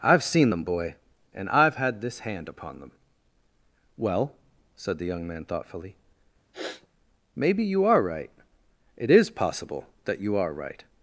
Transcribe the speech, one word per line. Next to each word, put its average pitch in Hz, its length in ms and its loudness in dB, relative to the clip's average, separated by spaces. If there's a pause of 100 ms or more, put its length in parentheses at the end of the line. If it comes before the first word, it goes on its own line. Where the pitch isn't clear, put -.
I've 156 200 6
seen 147 260 4
them, 85 160 0
boy, 85 320 -4 (400)
and 95 140 -8
I've 147 260 4
had 127 260 -4
this 117 200 -8
hand 92 260 -8
upon 69 320 -14
them." 67 140 -18 (1040)
"Well," 110 380 0 (420)
said 90 200 -4
the 87 100 -6
young 87 200 -6
man 82 160 -8
thoughtfully, 87 540 -8 (1400)
"maybe 190 280 2
you 190 220 0
are 208 180 6
right. 80 260 -4 (680)
It 117 140 -4
is 196 220 8
possible - 560 -4 (180)
that 101 140 -2
you 104 160 -2
are 90 180 0
right." 73 300 -10 (180)